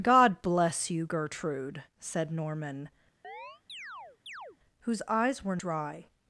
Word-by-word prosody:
'God 245 -5 +8
bless 175 -3 +2
you, 165 -2 -2
Gertrude,' 150 -3 -4 0.2
said 160 -3 -3
Norman, 155 -2 -6 1.9
whose 230 -4 -2
eyes 235 +5 +2
were 190 -2 -2
dry. 155 -4 -5
165 Hz, 95 wpm, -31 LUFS, 150-190 Hz, 1.9 s, God